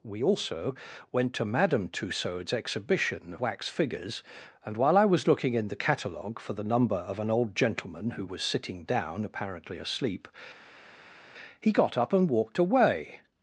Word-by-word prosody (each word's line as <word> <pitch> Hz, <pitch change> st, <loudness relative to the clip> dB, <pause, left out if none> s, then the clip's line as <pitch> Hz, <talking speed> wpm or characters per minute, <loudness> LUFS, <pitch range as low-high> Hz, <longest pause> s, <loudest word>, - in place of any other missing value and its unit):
We 105 Hz, -3 st, -7 dB
also -, -, 0 dB, 0.4 s
went 125 Hz, 0 st, 0 dB
to 115 Hz, -, -1 dB
Madame 105 Hz, -, +2 dB
Tussaud's 90 Hz, -1 st, -4 dB
exhibition -, -, -1 dB
wax -, -, -3 dB
figures -, -, -3 dB, 0.4 s
and 110 Hz, 0 st, -8 dB
while 135 Hz, +10 st, +5 dB
I 205 Hz, -, +9 dB
was 180 Hz, -5 st, +4 dB
looking 130 Hz, -4 st, +4 dB
in 110 Hz, -3 st, 0 dB
the -, -, -7 dB
catalogue 105 Hz, +3 st, -2 dB
for 105 Hz, -, -7 dB
the 105 Hz, -, -6 dB
number 120 Hz, +1 st, +2 dB
of -, -, -6 dB
an 110 Hz, +1 st, -3 dB
old 110 Hz, -3 st, +1 dB
gentleman 115 Hz, +3 st, -1 dB
who 100 Hz, -, -7 dB
was 90 Hz, -1 st, -7 dB
sitting 90 Hz, -3 st, -3 dB
down 80 Hz, +8 st, -2 dB
apparently 95 Hz, -4 st, -8 dB
asleep, -, -, -4 dB, 1.3 s
he 220 Hz, -, +3 dB
got -, -, +3 dB
up -, -, +1 dB
and 185 Hz, -2 st, +5 dB
walked 110 Hz, -1 st, 0 dB
away! 180 Hz, +9 st, +4 dB
110 Hz, 160 wpm, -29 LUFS, 100-125 Hz, 1.3 s, I